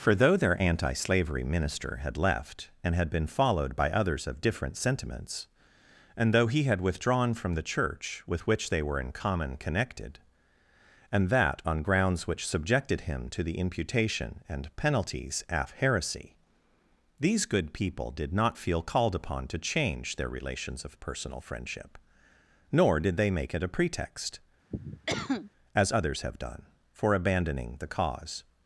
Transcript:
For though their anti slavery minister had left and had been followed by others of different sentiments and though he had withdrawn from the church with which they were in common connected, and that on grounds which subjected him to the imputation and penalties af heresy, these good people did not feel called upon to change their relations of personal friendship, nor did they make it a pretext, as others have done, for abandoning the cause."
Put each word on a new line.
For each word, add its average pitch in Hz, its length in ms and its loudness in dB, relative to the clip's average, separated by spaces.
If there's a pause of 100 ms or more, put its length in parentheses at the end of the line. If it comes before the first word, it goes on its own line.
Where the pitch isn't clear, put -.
For 107 140 6
though 131 200 6
their 113 240 2
anti 82 340 4
slavery 78 500 0
minister 73 540 -2
had 71 200 -4
left 76 540 -2 (120)
and 87 120 2
had 85 160 2
been 80 160 0
followed 80 480 2
by 73 160 2
others 92 340 0
of - 160 -8
different - 340 -2
sentiments - 720 -4 (720)
and 113 160 4
though 117 140 6
he 143 160 2
had 110 180 2
withdrawn 120 540 2
from 92 180 -2
the 80 80 0
church - 640 -4
with - 220 -2
which - 240 0
they 80 100 2
were 73 180 0
in 67 120 -6
common 80 460 -2
connected, - 600 -4 (920)
and 98 180 4
that 104 380 4
on 78 160 0
grounds 95 420 4
which - 220 -4
subjected 92 540 0
him 64 280 -4
to - 140 -4
the 82 160 -2
imputation 90 920 -2
and 69 260 -8
penalties 76 760 -2
af 78 280 -2
heresy, - 580 -2 (840)
these 196 260 2
good 85 260 0
people 85 380 -4
did 73 240 -4
not 107 240 2
feel 85 240 0
called 117 320 2
upon 67 360 -6
to 85 100 -6
change 80 560 -4
their 65 140 -4
relations 65 540 -8
of - 160 -14
personal 64 420 -8
friendship, - 580 -10 (720)
nor 139 280 6
did 87 180 2
they 104 120 4
make 78 240 0
it 85 100 -2
a 90 120 -6
pretext, - 640 -4 (1400)
as 98 160 4
others 73 320 0
have - 180 -6
done, - 280 -10 (260)
for 107 220 4
abandoning 82 680 2
the - 80 -8
cause." - 560 -4 (220)